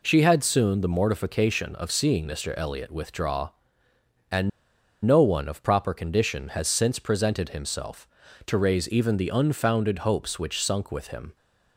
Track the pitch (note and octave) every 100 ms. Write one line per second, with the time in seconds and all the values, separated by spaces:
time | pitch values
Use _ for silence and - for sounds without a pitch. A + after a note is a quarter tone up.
0 | - D#3+ D#3 E3+ - C#3 G#2+ G2 F#2 F2
1 | G#2 G#2 F#2+ - A2 - - - F2 -
2 | D3+ G2+ D#2 - - C#2+ D#2 C#2 - D2+
3 | D2 - D2+ C#2 D2 _ _ _ _ _
4 | _ _ _ F#2 G2 _ _ _ _ _
5 | G#2+ D3+ B2+ D#2 C#2+ D#2 - G2+ G2 F2+
6 | F2 G2 A2+ C#2+ D2+ - D#2+ - A#2 -
7 | - G#2 G#2+ G2+ E2+ D#2 C#2+ - - -
8 | - _ - - - G#2+ F#2+ F#2 E2+ A2+
9 | A#2 G2+ F#2 A2+ D3+ C#3 A2+ A2+ G#2+ F2+
10 | A2 G2 - - D#2+ - - G2+ G2 C#2+
11 | - A#1 D2 - _ _ _